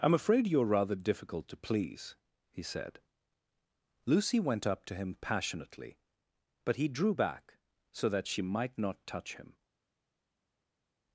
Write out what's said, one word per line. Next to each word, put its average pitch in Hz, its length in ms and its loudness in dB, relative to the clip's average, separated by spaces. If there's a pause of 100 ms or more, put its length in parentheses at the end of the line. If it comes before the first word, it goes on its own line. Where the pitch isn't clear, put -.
'I'm 160 120 6
afraid 220 320 4
you're 120 300 4
rather 101 180 2
difficult 90 540 -2
to - 80 -10
please,' - 580 -4 (340)
he - 140 -10
said. - 360 -8 (1080)
Lucy 202 320 4
went 127 260 0
up 98 200 0
to 98 100 -6
him 92 260 -4
passionately, 78 800 -6 (680)
but 120 100 2
he 147 120 0
drew 151 260 0
back 85 460 -2 (340)
so - 160 -2
that 98 180 0
she - 160 -4
might 107 360 -2
not 98 280 -2
touch - 300 -8
him. - 220 -20 (1600)